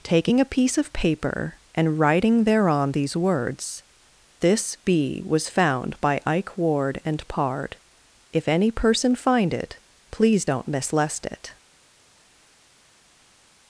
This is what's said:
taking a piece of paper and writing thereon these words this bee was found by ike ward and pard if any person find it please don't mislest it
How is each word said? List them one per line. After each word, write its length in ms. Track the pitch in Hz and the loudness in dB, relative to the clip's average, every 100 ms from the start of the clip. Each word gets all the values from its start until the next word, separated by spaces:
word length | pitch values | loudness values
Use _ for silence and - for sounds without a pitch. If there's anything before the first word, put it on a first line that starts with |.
taking 360 | - 170 196 247 | 2 0 4 2
a 60 | |
piece 320 | 269 - 254 - | 2 2 0 0
of 160 | 294 | -4
paper 600 | - 175 151 - - 160 - _ | -2 0 0 -4 -4 -8 -10 _
and 240 | - 160 156 | 0 0 2
writing 440 | 151 165 220 233 | 2 4 4 4
thereon 480 | 220 220 190 147 139 | 4 4 4 2 0
these 240 | 147 139 | -2 -2
words 680 | 170 185 160 120 135 - - _ _ _ _ _ _ | -2 0 0 -2 -6 -12 -14 _ _ _ _ _ _
this 360 | 170 214 - - | 2 2 -2 -6
bee 400 | - 170 135 - | 0 0 0 -4
was 240 | - 156 - | -2 -2 0
found 500 | - 170 131 - - | 0 2 0 -4 -4
by 200 | 147 139 | -2 0
ike 320 | - 160 196 - | 0 -2 -4 -4
ward 440 | 165 147 139 135 | 0 0 -2 -4
and 220 | 160 151 - | -6 -6 -6
pard 480 | - 139 135 139 - _ _ _ _ _ | -4 -2 -4 -8 -12 _ _ _ _ _
if 160 | 160 151 | -2 0
any 220 | 160 214 | 2 0
person 440 | 226 226 226 254 | 2 0 2 0
find 380 | 247 - 247 180 | 0 0 2 0
it 260 | 131 - - _ _ _ | -2 -8 -14 _ _ _
please 340 | - 220 208 | 0 2 4
don't 260 | - 131 - | 0 -4 -4
mislest 580 | 143 - 151 151 - | -6 -2 -2 -2 -4
it 300 | - - - - _ _ _ _ _ _ _ _ _ _ _ _ _ _ _ _ _ _ _ _ | -10 -12 -18 -20 _ _ _ _ _ _ _ _ _ _ _ _ _ _ _ _ _ _ _ _